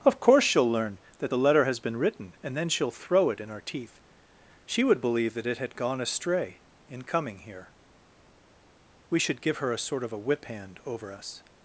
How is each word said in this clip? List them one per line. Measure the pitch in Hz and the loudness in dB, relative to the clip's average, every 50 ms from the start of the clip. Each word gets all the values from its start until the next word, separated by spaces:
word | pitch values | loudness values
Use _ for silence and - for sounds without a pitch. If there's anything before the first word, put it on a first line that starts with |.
| - | 6
"Of | 277 - - | 4 4 6
course | - 233 262 285 - | 6 8 8 8 6
she'll | - - 165 127 117 | 4 4 4 4 4
learn | 113 113 113 107 98 - - - - - | 2 0 -2 -4 -8 -12 -18 -20 -10 -8
that | 147 131 | -4 -2
the | 135 | 0
letter | 123 131 143 151 156 127 | 4 4 6 6 6 4
has | 135 127 117 | 4 0 -2
been | - 117 113 | -4 -6 -4
written, | 117 143 208 220 - 104 90 - - - | 0 -2 -2 -2 -4 -16 -16 -16 -12 -10
and | 143 127 | -6 -4
then | 147 165 170 | -4 -2 -2
she'll | - - 156 120 | -2 -2 -2 -4
throw | - - - - 175 190 185 135 | -4 -10 -4 4 4 4 4 4
it | 104 101 | 0 -2
in | 107 107 | -6 -10
our | 107 104 | -10 -10
teeth. | - - - 139 120 - - - - - - - - _ - - - - - - - | -10 -8 -8 -8 -10 -10 -18 -20 -20 -20 -20 -20 -20 _ -20 -20 -20 -20 -20 -20 -12
She | - - - 254 | -4 -2 0 4
would | 269 202 127 | 4 4 4
believe | 120 120 117 117 117 113 110 | 4 0 2 2 0 0 -2
that | 117 110 | -2 -4
it | 120 120 | -4 -4
had | - 131 120 - | -4 -6 -8 -4
gone | - 123 123 131 127 | -4 -4 -2 -2 -2
astray | 123 - - - - 175 175 185 135 92 - - - - _ _ - | -4 -4 -4 -4 -2 -2 0 0 -2 -4 -8 -18 -20 -20 _ _ -20
in | - 131 127 127 | -16 -14 -14 -8
coming | - - 170 156 120 101 95 | -2 -2 -2 -2 -4 -10 -12
here. | 95 107 98 92 92 - - _ _ _ - - - - _ _ _ - - _ _ _ - - - - _ _ - - - - - - | -16 -16 -16 -16 -16 -18 -20 _ _ _ -20 -20 -20 -20 _ _ _ -20 -20 _ _ _ -20 -20 -20 -20 _ _ -20 -20 -20 -20 -6 -2
We | 165 165 | 0 0
should | - - 135 120 | 0 0 -4 -2
give | - 156 147 | -2 -4 -2
her | - 147 127 | -2 -2 -2
a | 117 | -2
sort | 110 - - 147 131 123 | -4 -4 -6 -4 -4 -4
of | 113 | -6
a | 113 | -8
whip | 104 104 127 147 143 - | -6 -2 -2 -2 -2 -4
hand | - 113 104 98 95 92 - - | -12 -12 -12 -12 -16 -18 -14 -10
over | 139 120 110 110 98 | -10 -8 -8 -8 -12
us." | 98 98 - - - - - - - _ | -12 -14 -14 -16 -16 -16 -20 -20 -20 _